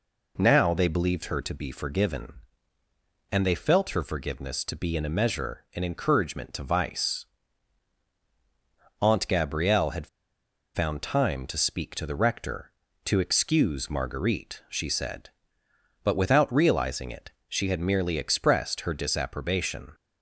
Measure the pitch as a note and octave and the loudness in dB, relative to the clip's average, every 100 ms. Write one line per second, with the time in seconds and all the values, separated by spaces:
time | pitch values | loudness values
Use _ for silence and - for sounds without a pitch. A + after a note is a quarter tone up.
0 | _ _ _ - G2+ C#3+ F#2 E2+ F2+ E2 | _ _ _ 2 6 6 4 4 2 4
1 | F2+ F2+ - D2+ - C#2+ C#2 - C#2+ D#2+ | 2 0 -2 -4 -4 -6 -6 -6 -4 0
2 | G2+ C#2 A1 - - _ _ _ _ _ | 0 -2 -8 -16 -20 _ _ _ _ _
3 | _ _ _ G2 F#2+ E2+ - F#3+ - F2 | _ _ _ 2 2 2 4 2 4 -2
4 | D#2 D2+ C#2 C2+ C2+ - - D2+ E2+ D#2+ | -2 -4 -4 -6 -6 -6 -8 -4 -2 0
5 | D2+ E2+ A2+ D#2 B1 A1+ _ - F2+ E2+ | 0 0 0 -2 -6 -8 _ -6 -4 -4
6 | - C#3 D#2+ - A#1+ - C2+ F2 D#2 - | 2 2 2 -6 -10 -10 -2 0 0 -4
7 | - - - _ _ _ _ _ _ _ | -6 -6 -12 _ _ _ _ _ _ _
8 | _ _ _ _ _ _ _ _ _ _ | _ _ _ _ _ _ _ _ _ _
9 | G#2+ A2 - F2+ D2+ D#2 F2 G#2 D2+ D#2 | 4 4 2 0 0 0 2 4 2 -2
10 | D2+ _ _ _ _ _ _ - D#2+ D2+ | -8 _ _ _ _ _ _ -2 -2 -2
11 | - C#3 A#2+ C2+ B1+ D#2+ - - D#2 - | -2 0 0 -2 -6 -4 -4 -4 -6 -8
12 | D2 D2 A2+ - D2 A#1 - _ _ _ | -6 0 0 0 -8 -8 -12 _ _ _
13 | - G2 F2 - - D#3+ G#2 C#2 - C#2+ | 0 0 2 -2 2 2 2 0 -4 -4
14 | C2 C2+ G2 F#2+ - - _ - D2+ - | -2 -2 -2 -2 -8 -18 _ -8 -4 -4
15 | A#1 - - _ _ _ _ _ _ _ | -4 -8 -16 _ _ _ _ _ _ _
16 | - F2 F#2+ C#3 C#3+ B2 E3 D#2+ C2 - | 0 2 4 4 6 4 4 4 0 -4
17 | B1+ A1+ - _ _ - F#2+ F2+ F2+ G2 | -8 -10 -14 _ _ -2 0 0 2 2
18 | F2 D#2 C2 - D#3 G2 - - - D2 | 2 -2 -2 0 2 2 0 -6 -4 -4
19 | C#2+ - C2+ D2+ D2+ F#2 - G#1+ G1+ - | -2 -2 -4 -4 -2 -2 -2 -8 -14 -20
20 | _ _ | _ _